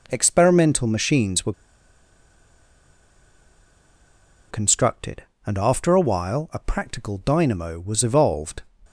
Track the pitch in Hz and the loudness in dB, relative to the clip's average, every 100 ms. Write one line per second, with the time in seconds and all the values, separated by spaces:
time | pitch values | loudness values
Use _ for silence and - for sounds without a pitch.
0 | - 120 - - 180 175 160 139 120 110 | -8 -2 2 6 6 6 4 2 0 -2
1 | - 147 101 92 - 104 _ _ _ _ | 0 0 0 -2 -4 -8 _ _ _ _
2 | _ _ _ _ _ _ _ _ _ _ | _ _ _ _ _ _ _ _ _ _
3 | _ _ _ _ _ _ _ _ _ _ | _ _ _ _ _ _ _ _ _ _
4 | _ _ _ _ _ - 104 - 120 - | _ _ _ _ _ -4 -2 2 0 -2
5 | - - - _ - 101 107 131 - 185 | -14 -14 -20 _ -6 0 0 0 2 2
6 | 156 90 90 131 160 - - - - - | 2 0 -2 -6 -6 -8 -4 -4 -6 -12
7 | 110 98 113 156 151 92 85 82 92 104 | -10 -6 -2 0 0 -2 -6 -10 -6 -2
8 | 120 139 131 76 78 - - _ - | 0 2 2 0 -8 -14 -20 _ -20